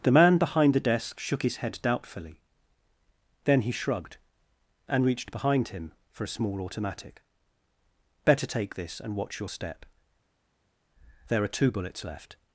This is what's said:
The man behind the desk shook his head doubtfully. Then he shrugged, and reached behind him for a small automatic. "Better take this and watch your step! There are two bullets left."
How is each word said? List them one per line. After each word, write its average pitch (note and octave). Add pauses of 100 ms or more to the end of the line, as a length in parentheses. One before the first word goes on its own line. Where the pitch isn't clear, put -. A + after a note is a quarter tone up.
The C3+
man E3+
behind D3+
the C3+
desk -
shook -
his B2
head -
doubtfully. F2+ (1040)
Then C#3
he A2+
shrugged, - (720)
and C3
reached B2+
behind C3+
him E2 (180)
for -
a G2+
small G2+
automatic. F#2+ (1040)
"Better C#3+
take G#2+
this -
and G#2
watch -
your F#2+
step! - (1400)
There G#2+
are -
two C3+
bullets F2+
left." D#2 (180)